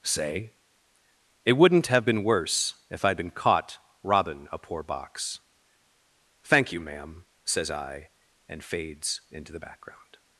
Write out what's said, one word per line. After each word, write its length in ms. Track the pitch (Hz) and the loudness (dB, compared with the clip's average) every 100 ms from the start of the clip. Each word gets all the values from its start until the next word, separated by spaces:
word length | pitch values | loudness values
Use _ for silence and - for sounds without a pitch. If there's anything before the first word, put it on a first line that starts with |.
Say, 540 | - - 76 85 113 _ _ _ _ _ _ _ _ _ | -2 -4 -2 -6 -8 _ _ _ _ _ _ _ _ _
it 80 | - | 2
wouldn't 340 | 127 180 175 - | 6 8 8 4
have 180 | 127 | 2
been 200 | 117 110 | 4 2
worse 640 | 101 104 78 - - - _ | 2 2 0 -2 -4 -8 _
if 140 | 92 98 | -2 0
I'd 120 | 90 | 0
been 160 | 87 | -6
caught 460 | - 120 87 - - _ _ | 0 2 2 0 -20 _ _
robbin' 440 | 95 101 82 71 71 | 2 2 2 -8 -12
a 60 | 80 | -14
poor 260 | - 82 | -10 -10
box. 560 | 76 69 67 - - - _ _ _ _ _ _ _ _ _ _ | -8 -10 -10 -10 -10 -10 _ _ _ _ _ _ _ _ _ _
"Thank 280 | - 147 123 | 2 2 2
you, 80 | 85 | -6
ma'am," 460 | 78 73 76 80 _ _ | -10 -12 -14 -16 _ _
says 260 | - - 80 | -4 -4 -4
I, 400 | 73 69 71 - _ _ _ - | -6 -8 -12 -16 _ _ _ -16
and 160 | 78 | -16
fades 580 | - 85 80 76 - - _ | -8 -8 -8 -10 -10 -10 _
into 220 | 78 73 | -18 -14
the 80 | 82 | -14
background. 600 | - - - - _ - _ | -16 -18 -20 -20 _ -20 _